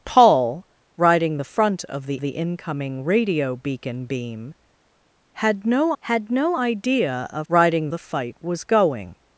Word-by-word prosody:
Paul, 170 - +6 0.3
riding 165 -3 +4
the 140 - -5
front 210 +2 0
of 140 0 -9
the 140 0 -4
the 140 0 -4
incoming 145 -5 -6
radio 170 - +1
beacon 130 -1 -7
beam, 120 +1 -8 0.8
had 215 -1 -1
no 295 +7 +2
had 230 -1 -2
no 315 +7 +1
idea 235 - -1
of 155 0 -7
riding 165 -3 +4
the 170 - -5
fight 120 -7 -7
was 175 -1 -5
going. 140 - +1
165 Hz, 140 wpm, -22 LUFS, 135-215 Hz, 0.8 s, Paul